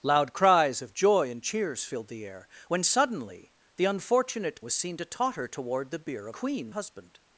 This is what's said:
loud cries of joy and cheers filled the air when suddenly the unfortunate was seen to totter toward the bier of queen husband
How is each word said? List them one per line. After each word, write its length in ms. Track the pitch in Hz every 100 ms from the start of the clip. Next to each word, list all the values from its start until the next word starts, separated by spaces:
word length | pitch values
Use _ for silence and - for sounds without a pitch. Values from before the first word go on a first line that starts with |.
loud 300 | 135 147 139
cries 480 | - 190 175 147 120
of 120 | 123
joy 360 | - 196 196 135
and 140 | 120
cheers 420 | - 214 190 123
filled 220 | - 127 107
the 180 | 113
air 220 | 101 95 - - -
when 140 | 180
suddenly 720 | 175 240 277 202 107 87 - _ _
the 100 | -
unfortunate 760 | 185 196 - 247 247 233 170 -
was 140 | 120
seen 220 | - 180 165
to 80 |
totter 440 | 170 - 254 247 123
toward 420 | - 123 127 135
the 80 | 160
bier 300 | 156 120 104
of 80 |
queen 400 | - 262 269 113
husband 520 | 208 202 - 180 - _